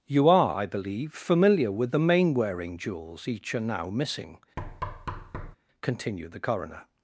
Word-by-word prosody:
"You 145 0 +4
are, 180 - +6
I 100 +1 -3
believe, 100 +10 -6
familiar 180 - +4
with 120 +5 -2
the 150 - +2
Mainwaring 125 - +2
jewels 80 +5 -9
each 120 +1 -5
are 125 - -2
now 110 -6 -4
missing?" 130 +9 -5 1.4
continued 95 -8 -5
the - - -14
coroner. - - -5
120 Hz, 135 wpm, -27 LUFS, 95-155 Hz, 1.4 s, are